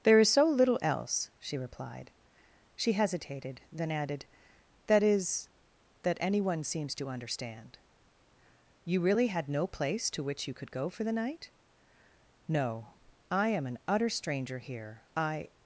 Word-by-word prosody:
"There 220 -1 +10
is 220 -1 +9
so 280 +6 +8
little 255 -5 +5
else," - - 0
she 145 - -6
replied. 90 - -11 0.6
She 230 - +2
hesitated, 145 - -2
then 160 0 -4
added, 145 -2 -3 0.6
"That 210 -2 +7
is, 200 -4 +3 0.5
that 175 -1 +1
anyone 185 -3 +1
seems 145 -2 -3
to 140 -2 -6
understand." 120 -2 -7 1.1
"You 180 +2 +1
really 200 +7 +4
had 170 - -3
no 145 +5 0
place 175 - -1
to 150 - -4
which 140 +1 -4
you 135 - -5
could 130 +2 -13
go 130 +6 -3
for 200 +5 -6
the 225 +1 -1
night?" 240 +9 -4 1.0
"No. 120 -9 -1 0.4
I 200 +4 +3
am 185 -11 -1
an 120 -1 -7
utter 215 +4 +3
stranger 135 - -3
here. 115 -3 -11
I 155 -1 -2
160 Hz, 150 wpm, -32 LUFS, 135-210 Hz, 1.1 s, There